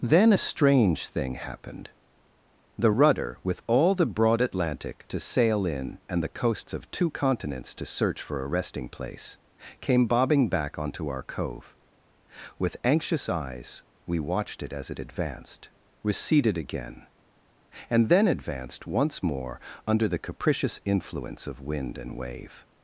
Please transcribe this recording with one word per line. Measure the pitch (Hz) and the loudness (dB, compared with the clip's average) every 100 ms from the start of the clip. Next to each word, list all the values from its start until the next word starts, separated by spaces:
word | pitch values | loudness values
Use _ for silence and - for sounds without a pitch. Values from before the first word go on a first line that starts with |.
Then | 117 160 226 | 6 6 8
a | 202 | 6
strange | - - 139 139 101 78 - | 2 4 6 6 6 4 -2
thing | - 65 | -4 -4
happened. | 64 - - - - - _ _ _ _ _ _ _ _ - | -6 -8 -10 -12 -12 -14 _ _ _ _ _ _ _ _ 2
The | 110 | 4
rudder, | 107 151 101 62 62 | 6 6 4 -2 -4
with | 90 - | -4 -2
all | - 120 170 | 2 4 4
the | 185 | 4
broad | 139 90 113 113 | 0 4 4 4
Atlantic | 123 92 82 73 67 - - | 2 0 -2 -2 -6 -8 -8
to | 90 | -6
sail | - - 113 107 | -2 2 4 4
in | 92 71 65 53 - | 0 0 -4 -8 -4
and | 90 | -2
the | 80 - | -2 -2
coasts | 120 113 - | -2 -2 -6
of | 76 - | -8 -8
two | - 170 | -2 -2
continents | - 135 127 76 65 - | 0 0 0 -2 -6 -8
to | - - | -10 -8
search | - 104 - | 0 0 0
for | - 71 | -6 -4
a | 69 | -2
resting | 85 87 73 64 | -2 -2 -6 -8
place, | - 62 50 - - _ _ - - | -8 -10 -10 -14 -16 _ _ -20 -8
came | - 127 | 2 2
bobbing | 117 120 131 143 113 | 4 2 4 4 4
back | 85 73 - | 0 -2 -4
onto | 76 67 76 | -6 -4 -4
our | 67 | -4
cove. | - - 78 58 - _ _ _ _ _ _ - - - | -6 -6 -4 -6 -16 _ _ _ _ _ _ -20 -20 -2
With | 90 - | -2 0
anxious | 120 160 - 160 - | 2 2 0 -4 0
eyes | 87 67 64 - - _ _ | -2 -4 -8 -12 -16 _ _
we | - 85 | -2 -2
watched | 76 95 104 - | 0 -2 -2 -8
it | 69 | -8
as | 71 67 | -6 -6
it | 71 | -8
advanced, | 67 - 78 65 - - - _ _ _ | -8 -4 -4 -6 -14 -16 -18 _ _ _
receded | 104 - - 156 117 82 | -2 -2 2 4 4 0
again, | 69 69 58 52 - _ _ _ _ _ _ - - | -4 -6 -8 -14 -20 _ _ _ _ _ _ -20 0
and | 117 113 | 2 6
then | 180 214 | 6 6
advanced | 90 - 69 64 - | 2 -2 -6 -8 -10
once | - 95 147 - | -4 0 0 0
more | 87 69 64 58 - - - | -2 -2 -6 -10 -14 -10 0
under | 110 107 | 2 2
the | 85 | 0
capricious | - - 156 139 127 - | -4 -2 0 0 -2 -4
influence | 101 98 - 78 60 55 - | 0 0 0 -8 -8 -8 -10
of | 67 | -8
wind | 69 76 64 64 | -4 -4 -4 -6
and | 62 | -10
wave. | 58 62 62 - - _ _ | -8 -8 -8 -12 -18 _ _